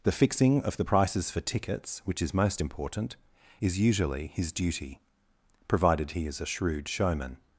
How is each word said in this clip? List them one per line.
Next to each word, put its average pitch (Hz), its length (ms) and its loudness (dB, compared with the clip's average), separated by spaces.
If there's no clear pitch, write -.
The - 80 2
fixing 135 520 4
of - 140 -2
the 92 80 0
prices 95 480 2
for - 100 -4
tickets, - 640 -6
which 92 180 -4
is 78 100 -2
most 95 300 0
important, 76 560 -6
is 92 180 0
usually 87 480 2
his 82 240 -4
duty, 78 500 -4
provided 82 420 4
he 82 160 -4
is 73 140 -8
a 73 60 -6
shrewd 78 420 -2
showman. 73 480 -2